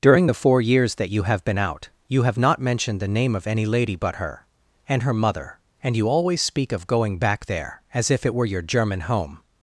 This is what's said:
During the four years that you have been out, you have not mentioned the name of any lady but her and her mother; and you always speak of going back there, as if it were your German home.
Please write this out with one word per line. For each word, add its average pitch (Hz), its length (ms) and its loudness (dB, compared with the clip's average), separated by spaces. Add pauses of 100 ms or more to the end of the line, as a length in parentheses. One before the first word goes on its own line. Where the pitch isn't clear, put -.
During 165 280 8
the 131 60 4
four 127 280 4
years 123 340 2
that 95 160 -4
you 104 120 0
have 98 200 0
been 101 160 -2
out, 92 300 -4 (180)
you 127 160 0
have 120 160 0
not 131 220 2
mentioned 120 400 -4
the 98 80 -4
name 113 260 0
of 98 140 -6
any 110 180 0
lady 113 300 -2
but 90 180 -4
her - 320 -10 (400)
and 127 160 0
her 131 100 0
mother; 107 460 -2 (240)
and 123 140 -2
you 110 120 0
always 170 320 0
speak - 300 -4
of 101 160 -6
going 110 320 -2
back 104 280 -2
there, - 360 -8 (100)
as 120 160 -2
if 135 160 0
it 120 80 0
were 123 120 0
your 98 180 -4
German 101 380 -2
home. 85 400 -4 (220)